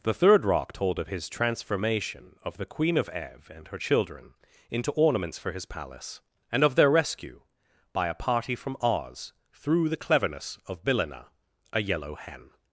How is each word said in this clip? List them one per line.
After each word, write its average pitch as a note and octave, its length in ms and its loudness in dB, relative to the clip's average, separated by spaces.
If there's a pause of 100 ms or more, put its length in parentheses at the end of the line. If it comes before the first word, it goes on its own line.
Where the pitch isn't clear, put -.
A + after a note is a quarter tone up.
The A2 100 0
third F#3 320 6
rock E2 280 2
told F#2 260 0
of E2+ 120 -4
his F#2 180 -6
transformation G#2+ 1160 -2
of F2 140 -8
the G2+ 80 -6
Queen E3 320 0
of G#2+ 120 0
Ev D2+ 440 -10
and D#2+ 140 -16
her G2 100 -10
children E2+ 560 -2 (380)
into B2 220 -2
ornaments A#2 440 2
for - 140 -6
his F2+ 140 -8
palace - 560 -14 (300)
and C3 120 2
of C#3 120 2
their D3+ 140 8
rescue C#3+ 520 0 (500)
by F2+ 160 0
a E2 80 -2
party A#2+ 400 0
from C3+ 260 -6
Oz, D2+ 520 0 (200)
through D#3+ 360 0
the D#3 80 -2
cleverness G2+ 600 0 (100)
of F2+ 180 -8
Billina, E2 420 0 (460)
a A2 80 0
yellow D#2 340 -4
hen. B1+ 360 -16 (220)